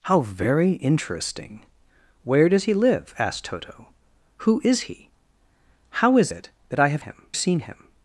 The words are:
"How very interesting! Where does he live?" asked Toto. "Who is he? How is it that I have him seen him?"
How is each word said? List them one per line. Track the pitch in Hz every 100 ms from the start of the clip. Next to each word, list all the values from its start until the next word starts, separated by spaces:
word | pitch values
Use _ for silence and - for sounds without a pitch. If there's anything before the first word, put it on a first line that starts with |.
"How | - 185
very | 113 92 104 147 185
interesting! | 180 131 151 - 85 - - - - _ _ _ _ _ _
Where | 123 139 165
does | 196
he | 208
live?" | 202 254 156 - -
asked | 107 -
Toto. | - 85 - - - _ _ _ _ _
"Who | - 220
is | 233 254
he? | - - _ _ _ _ _ _ _ _ _
How | - 240 262
is | 175
it | 85 - _ _
that | 127
I | 143
have | 147
him | - - _
seen | - - 175
him?" | - - _ _